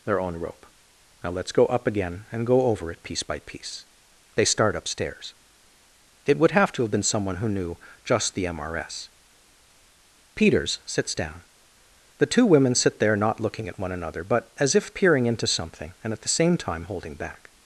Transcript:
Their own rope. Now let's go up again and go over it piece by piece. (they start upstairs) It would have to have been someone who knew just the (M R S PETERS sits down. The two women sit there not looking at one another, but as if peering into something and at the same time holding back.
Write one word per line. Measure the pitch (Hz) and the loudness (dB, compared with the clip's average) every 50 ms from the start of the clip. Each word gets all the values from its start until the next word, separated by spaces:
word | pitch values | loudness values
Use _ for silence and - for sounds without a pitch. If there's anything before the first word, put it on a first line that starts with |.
| _ | _
Their | 110 101 92 | 0 0 0
own | 92 90 82 | 0 -4 -6
rope. | 85 82 - - _ - - _ _ _ _ _ _ _ _ _ _ - | -6 -8 -8 -10 _ -20 -20 _ _ _ _ _ _ _ _ _ _ -8
Now | 87 | -6
let's | 87 92 92 - | -6 -6 -6 0
go | - - 123 | 4 4 4
up | - 123 120 - | 4 2 0 -2
again | 127 107 104 92 87 87 98 110 - | -2 -2 -2 -4 -4 -6 -10 -12 -10
and | - 113 117 | -6 -6 0
go | 117 127 127 131 | 2 2 4 4
over | 123 107 - 82 82 | 2 0 -2 -4 -10
it | 82 - - | -10 -12 -12
piece | - 85 - | -8 -8 -8
by | - - 78 | -6 -6 -8
piece. | 71 - - - - - - - - - _ _ _ _ _ _ _ _ _ _ | -10 -10 -14 -16 -14 -14 -14 -16 -16 -18 _ _ _ _ _ _ _ _ _ _
(they | - 107 | 0 2
start | - - - 113 107 82 | 2 2 2 2 2 2
upstairs) | 82 - - - - 90 71 - - - - - _ _ _ _ _ _ _ _ _ _ _ _ _ _ _ _ _ _ | -2 -6 -8 -6 -6 -6 -6 -6 -12 -18 -18 -18 _ _ _ _ _ _ _ _ _ _ _ _ _ _ _ _ _ _
It | - 147 147 | 0 2 4
would | 156 156 | 4 4
have | 151 202 196 - | 4 4 2 2
to | - - | 2 -2
have | 123 107 | -2 0
been | 110 104 98 | 0 0 0
someone | - - 110 101 98 90 | 0 -2 -2 -2 -2 -4
who | 87 110 | -2 -2
knew | 113 101 98 90 85 85 - - - - _ _ | -2 -2 -2 -4 -6 -8 -10 -14 -20 -20 _ _
just | - 131 110 - - - | 0 0 0 0 -2 -2
the | 107 92 | -4 -4
(M | 87 85 80 | -4 -4 -6
R | 73 78 82 | -6 -6 -6
S | 82 76 - - - - - _ _ _ _ _ _ _ _ _ _ _ _ _ _ _ _ _ _ _ _ _ _ _ _ _ | -6 -8 -8 -12 -14 -14 -16 _ _ _ _ _ _ _ _ _ _ _ _ _ _ _ _ _ _ _ _ _ _ _ _ _
PETERS | - 214 208 135 87 71 - - - - | 4 4 6 6 4 2 -2 -6 -8 -8
sits | - - - - - - | -4 -4 -4 -4 -4 -6
down. | - 92 78 82 87 - _ _ _ _ _ _ _ _ _ _ _ _ _ _ | -6 -6 -8 -10 -16 -20 _ _ _ _ _ _ _ _ _ _ _ _ _ _
The | - 147 | -2 -2
two | 139 - 226 254 | 2 4 4 6
women | 220 165 139 135 123 123 | 8 8 6 6 4 4
sit | - - - - - | 4 2 0 2 2
there | 113 107 107 | 2 2 4
not | 104 104 110 110 - | 2 2 0 0 0
looking | 107 101 - - 90 | -4 -4 -4 -6 -10
at | 87 - | -10 -8
one | - 98 92 | -8 -6 -6
another, | 92 90 85 80 - 78 87 | -6 -6 -8 -8 -8 -10 -2
but | 101 123 117 - - _ | 0 0 0 0 -4 _
as | - 143 135 - | -2 0 2 2
if | 208 - - - | 0 0 -2 -4
peering | - 202 180 156 131 120 | 2 4 4 4 4 2
into | 117 117 - - | 0 0 -2 -2
something | 110 - - 85 82 - - 76 85 - _ - | -2 -2 -4 -6 -10 -12 -14 -14 -14 -14 _ -8
and | 113 107 | -8 -8
at | - - | -6 -4
the | - - | -4 0
same | - 165 170 175 | 2 4 2 2
time | - - - 85 85 85 | 0 0 -6 -6 -6 -6
holding | - 101 85 - 82 73 | -8 -8 -8 -8 -10 -10
back. | - 87 78 - - _ - _ _ _ | -10 -10 -12 -12 -16 _ -20 _ _ _